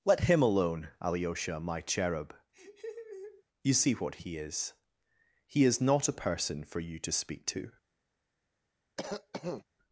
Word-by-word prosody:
"Let 200 Hz, -, +5 dB
him 175 Hz, -3 st, +6 dB
alone, 85 Hz, -, +2 dB
Alyosha, 85 Hz, -1 st, -2 dB
my 85 Hz, 0 st, -4 dB
cherub; 85 Hz, -5 st, -2 dB, 1.3 s
you 135 Hz, -, +5 dB
see 135 Hz, +2 st, +6 dB
what -, -, -5 dB
he 85 Hz, -3 st, -9 dB
is, 75 Hz, 0 st, -4 dB, 0.7 s
he 145 Hz, -2 st, +4 dB
is 125 Hz, 0 st, +5 dB
not 140 Hz, +2 st, +4 dB
a -, -, -3 dB
person 75 Hz, -, -1 dB
for 85 Hz, -, -7 dB
you 80 Hz, -1 st, -9 dB
to -, -, -5 dB
speak -, -, -2 dB
to. -, -, -4 dB
90 Hz, 125 wpm, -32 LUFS, 80-130 Hz, 1.3 s, him